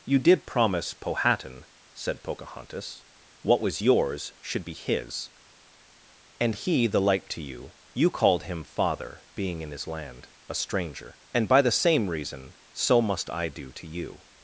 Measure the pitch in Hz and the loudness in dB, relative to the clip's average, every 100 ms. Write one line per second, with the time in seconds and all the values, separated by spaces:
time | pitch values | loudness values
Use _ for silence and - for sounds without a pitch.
0 | - 135 135 180 - 127 113 90 - - | 2 4 6 4 2 2 2 2 -4 -6
1 | 90 82 123 113 69 64 - - - - | -6 0 0 0 -4 -16 -18 -20 -20 -8
2 | - 80 - 78 78 - 62 92 - - | -6 -4 -6 -8 -8 -14 -10 -10 -10 -14
3 | - - - - - 117 107 87 110 113 | -20 -20 -20 -6 2 4 2 2 4 4
4 | 71 73 - - - 107 85 80 - 92 | 4 -2 -10 -12 -6 -6 -6 -8 -2 -2
5 | 58 - - - - - - - - - | -2 -10 -12 -16 -20 -20 -20 -20 -20 -20
6 | - - - - 117 104 - 151 113 101 | -20 -20 -20 -4 -2 -2 0 2 2 4
7 | 98 95 - - 71 64 67 - - 117 | 2 2 -2 -10 -8 -10 -14 -18 -12 0
8 | 139 - 107 87 - 85 76 - 90 78 | 0 4 4 4 0 -6 -6 0 0 0
9 | 60 - - - 95 82 78 73 - 80 | -8 -12 -14 -4 -4 -4 -8 -8 -8 -8
10 | 71 62 - - - - - 98 85 73 | -10 -14 -20 -20 -8 -6 -2 -2 -2 -8
11 | 58 - - 120 107 131 127 - 175 156 | -16 -18 -4 0 6 6 6 2 2 2
12 | 98 82 71 71 65 - - - - 123 | 0 -2 -6 -10 -14 -20 -18 -6 4 4
13 | 110 95 - 85 85 73 67 - 80 82 | 4 -2 -4 -4 -4 -6 -12 -12 -10 -6
14 | 71 50 - - | -8 -10 -20 -20